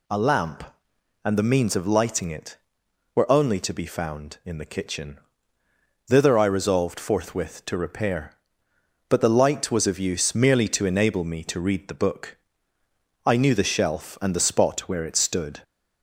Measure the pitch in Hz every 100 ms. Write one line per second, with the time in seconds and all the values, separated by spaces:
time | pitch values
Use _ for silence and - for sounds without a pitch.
0 | _ 101 120 135 82 73 - _ _ _
1 | _ _ 104 104 110 131 110 98 90 107
2 | 117 - 87 78 - - _ _ _ _
3 | _ - - 143 143 95 - 85 85 -
4 | 80 73 73 - 90 80 76 - - -
5 | 73 71 _ _ _ _ _ _ _ _
6 | - 127 143 113 104 95 101 92 87 -
7 | - 98 - 90 82 - - 92 82 -
8 | 107 85 76 _ _ _ _ _ _ _
9 | _ 127 117 117 135 147 - 113 101 87
10 | 95 90 - 113 135 127 107 - 98 95
11 | 110 98 82 82 80 - 90 95 - 73
12 | 98 - - - _ _ _ _ _ _
13 | _ _ - 120 139 104 92 - 90 80
14 | - - 98 87 - - 85 - - 90
15 | 80 - - 95 76 71 _ _ _ _